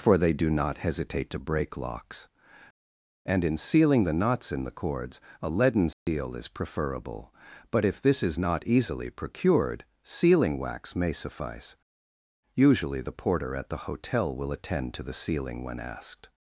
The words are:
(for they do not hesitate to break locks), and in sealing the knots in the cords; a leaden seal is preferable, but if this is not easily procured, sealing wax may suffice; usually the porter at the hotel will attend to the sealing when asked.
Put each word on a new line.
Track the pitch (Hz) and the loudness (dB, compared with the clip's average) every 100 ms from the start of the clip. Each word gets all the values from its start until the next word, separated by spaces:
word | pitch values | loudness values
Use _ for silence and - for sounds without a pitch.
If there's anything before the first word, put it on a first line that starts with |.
(for | 117 92 | 6 6
they | 85 | 6
do | 73 80 | 2 2
not | 76 71 69 | 2 0 -2
hesitate | 87 78 76 73 65 | -4 -2 -4 -6 -6
to | - | -8
break | 67 78 73 - | -2 -2 -2 -6
locks), | 62 58 - - - _ _ - - _ _ _ _ _ | -8 -8 -12 -18 -18 _ _ -20 -20 _ _ _ _ _
and | - 92 | -2 0
in | 82 | 2
sealing | 78 - 160 156 135 | -2 2 4 6 4
the | 87 | 4
knots | 78 110 123 - | 2 0 0 -4
in | 71 | -6
the | 64 | -6
cords; | - 85 67 64 - - - | -6 -4 -4 -8 -14 -20 -8
a | 82 | -4
leaden | 85 127 110 82 | 2 2 4 2
seal | - - 76 64 | 0 -2 -2 -4
is | 62 - | -8 -12
preferable, | - 92 - 73 64 60 53 - _ - - _ | -8 -6 -4 -4 -4 -8 -12 -14 _ -20 -20 _
but | 117 | 2
if | 101 - | 2 4
this | 135 139 | 2 2
is | 90 78 | 0 0
not | 87 82 | 0 -2
easily | - 123 117 67 62 | 2 2 2 -4 -8
procured, | - 69 - 180 156 65 60 - _ | -8 -12 0 4 4 2 -4 -12 _
sealing | - - 170 180 98 69 | -10 2 6 6 4 0
wax | 65 58 - | -4 -8 -6
may | - 87 | -2 -2
suffice; | 73 76 - 65 57 - - _ _ _ _ _ _ _ | -2 -8 -8 -10 -10 -16 -20 _ _ _ _ _ _ _
usually | - 143 113 73 67 | 4 6 6 2 -4
the | 65 | -6
porter | - 110 87 65 67 | -4 0 0 -2 -6
at | - | -6
the | 73 - | -8 -6
hotel | 71 - 123 85 | -10 -4 -2 -2
will | 64 69 | -2 -4
attend | 71 - 80 64 | -6 -4 -4 -4
to | - | -8
the | 64 | -8
sealing | 65 - 78 65 60 | -6 -4 -4 -4 -8
when | 64 60 | -8 -8
asked. | 60 55 - - - _ | -10 -12 -14 -16 -20 _